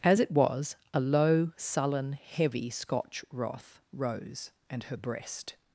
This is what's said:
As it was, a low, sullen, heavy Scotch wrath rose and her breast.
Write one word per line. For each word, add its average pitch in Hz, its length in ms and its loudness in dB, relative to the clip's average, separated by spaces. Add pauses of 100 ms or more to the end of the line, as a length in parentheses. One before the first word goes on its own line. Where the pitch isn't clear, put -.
As 190 160 8
it 240 140 2
was, 139 440 2 (180)
a 135 60 4
low, 156 560 4
sullen, 139 580 -2
heavy 127 560 -2
Scotch - 600 -6
wrath 117 520 -8 (100)
rose 127 580 -8 (200)
and 123 140 -8
her 127 120 -8
breast. - 600 -6 (180)